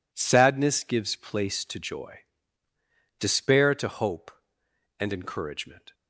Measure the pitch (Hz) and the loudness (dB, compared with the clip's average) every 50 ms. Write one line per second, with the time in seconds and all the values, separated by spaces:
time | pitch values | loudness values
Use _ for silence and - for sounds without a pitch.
0 | _ _ _ - - - - 123 127 135 139 135 143 147 135 - - - 120 117 | _ _ _ -8 0 4 6 8 8 6 4 2 0 0 0 -2 -4 -2 -2 -2
1 | 104 - - _ - - - 104 101 98 - - - - - 82 80 - 80 71 | -2 -4 -10 _ -12 -6 -4 -4 -4 -2 -4 -8 -8 -10 -12 -12 -10 -10 -10 -10
2 | 65 - - - _ _ _ _ _ _ _ _ _ _ _ _ _ _ _ _ | -12 -16 -18 -20 _ _ _ _ _ _ _ _ _ _ _ _ _ _ _ _
3 | _ _ _ _ - 101 - - _ - 135 139 143 143 139 - - 98 - - | _ _ _ _ -4 -2 -2 -2 _ 4 4 6 6 4 2 0 -4 -6 -4 -2
4 | 117 104 87 82 _ - _ _ _ _ _ _ _ _ _ _ _ _ _ _ | -4 -4 -4 -6 _ -20 _ _ _ _ _ _ _ _ _ _ _ _ _ _
5 | 101 104 98 90 87 - - 98 85 73 71 - - - - - _ - _ _ | -4 -4 -4 -6 -8 -10 -8 -8 -8 -8 -8 -10 -12 -14 -16 -20 _ -20 _ _
6 | _ | _